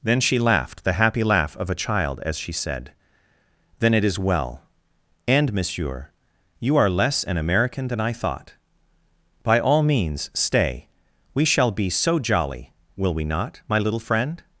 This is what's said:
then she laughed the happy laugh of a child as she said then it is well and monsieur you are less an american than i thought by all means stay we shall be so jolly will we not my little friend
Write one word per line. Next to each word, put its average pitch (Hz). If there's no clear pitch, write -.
then 117
she 127
laughed 110
the 92
happy 110
laugh 98
of 98
a 92
child 85
as 78
she -
said 65
then 113
it 110
is 95
well 82
and 135
monsieur 71
you 131
are 107
less 101
an 87
american 104
than 120
i 113
thought 85
by 113
all 143
means 98
stay 71
we 151
shall 127
be 98
so 165
jolly 73
will 95
we 78
not 80
my 107
little 107
friend 123